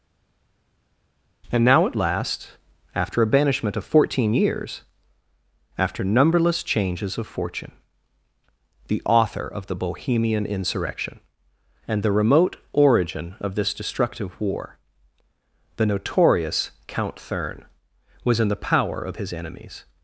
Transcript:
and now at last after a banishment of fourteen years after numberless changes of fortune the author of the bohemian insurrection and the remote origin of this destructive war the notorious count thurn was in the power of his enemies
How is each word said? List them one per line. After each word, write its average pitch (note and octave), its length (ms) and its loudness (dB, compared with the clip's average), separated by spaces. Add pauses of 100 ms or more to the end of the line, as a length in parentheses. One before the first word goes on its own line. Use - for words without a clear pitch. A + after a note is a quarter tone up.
(1500)
and A#2 120 2
now C#3 240 6
at C#4+ 80 -6
last F#2+ 560 -4 (440)
after F#2 260 0
a A2+ 60 4
banishment C3+ 500 2
of G2 80 -4
fourteen A#2+ 480 2
years C#3+ 480 -2 (960)
after F#2 260 -2
numberless D#3+ 600 2
changes F#2 540 -2
of A2 100 -6
fortune - 460 -8 (1120)
the G#2 180 -2
author A2+ 420 2
of - 200 -10
the F#2 80 -4
bohemian G#2+ 720 -2
insurrection - 760 -4 (680)
and A2 140 0
the G#2 100 2
remote A#2 460 4 (160)
origin F2+ 680 2
of G2 160 -4
this G2+ 180 -2
destructive - 680 -4
war - 400 -4 (1000)
the A2 80 2
notorious G#2 840 0 (160)
count - 320 -6
thurn - 460 -6 (580)
was A#2 160 2
in A2 100 2
the G2+ 60 2
power A2+ 460 -2
of - 160 -6
his F#2 160 -6
enemies - 520 -10 (180)